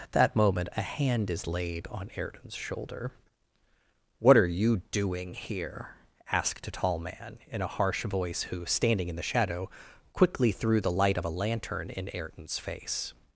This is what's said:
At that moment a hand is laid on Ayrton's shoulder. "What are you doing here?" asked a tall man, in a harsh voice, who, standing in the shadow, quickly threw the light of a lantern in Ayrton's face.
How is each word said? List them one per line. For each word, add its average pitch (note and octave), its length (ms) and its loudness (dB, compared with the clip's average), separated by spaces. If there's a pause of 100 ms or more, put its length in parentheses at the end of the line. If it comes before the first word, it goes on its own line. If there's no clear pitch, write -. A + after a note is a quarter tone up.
At - 120 -20
that C3 220 6
moment F#2+ 400 4
a - 60 -2
hand A#2+ 480 0
is E2+ 180 -4
laid E2+ 400 -4
on F#2+ 280 -10
Ayrton's - 400 -10
shoulder. - 560 -8 (1080)
"What B2 160 12
are G2+ 120 8
you G2+ 340 2 (100)
doing F2+ 440 -2
here?" - 600 -8 (360)
asked - 360 -2
a - 40 -8
tall F2+ 260 0
man, G2+ 420 -10 (100)
in G#2+ 120 -4
a F2+ 60 -2
harsh - 380 -2
voice, F#2 380 -2
who, F2 220 -6
standing G2 440 2
in E2 60 -6
the E2 60 -6
shadow, F#2 480 -2 (440)
quickly C3 380 4
threw A2+ 300 2
the F#2 100 0
light F#2+ 260 2
of E2+ 80 -4
a E2+ 40 -2
lantern F#2 600 -6
in - 240 -6
Ayrton's D#2+ 440 -8
face. - 560 -6 (220)